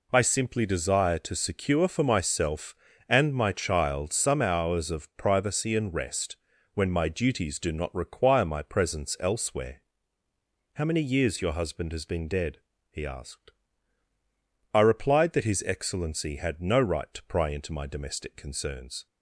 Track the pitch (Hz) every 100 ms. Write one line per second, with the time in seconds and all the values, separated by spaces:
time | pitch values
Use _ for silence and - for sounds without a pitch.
0 | _ 127 123 - 131 123 104 92 85 98
1 | 90 82 - 90 - - - 147 180 -
2 | 139 104 - - 78 78 - - _ _
3 | - 123 151 131 107 - - 90 76 71
4 | 76 - 139 147 110 85 85 87 78 78
5 | - - 104 98 101 - 113 110 107 80
6 | 64 - - - _ _ _ - 95 87
7 | 80 - 127 123 78 - 85 80 85 92
8 | 85 - 127 135 87 73 - 104 87 78
9 | 69 - 90 117 - 71 64 65 _ _
10 | _ _ _ _ _ _ _ - 151 165
11 | 139 135 123 - 87 78 82 - 82 80
12 | - 85 80 92 82 - _ _ _ -
13 | 71 65 - - - _ _ _ _ _
14 | _ _ _ _ _ _ _ 107 110 110
15 | - 147 170 147 110 98 - 95 - 95
16 | 82 76 80 71 85 78 90 110 104 78
17 | - - _ 90 76 73 - 78 71 73
18 | 69 - - - 71 67 73 65 64 -
19 | - _